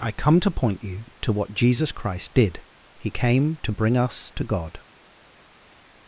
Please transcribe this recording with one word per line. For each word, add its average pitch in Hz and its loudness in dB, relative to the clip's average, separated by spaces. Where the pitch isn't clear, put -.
I 117 -2
come 160 4
to 196 2
point 107 -2
you 101 -8
to 110 -2
what 104 -2
Jesus 123 2
Christ - -6
did. 101 2
He - -6
came 135 2
to - -4
bring 110 0
us - -2
to - -6
God. 87 -6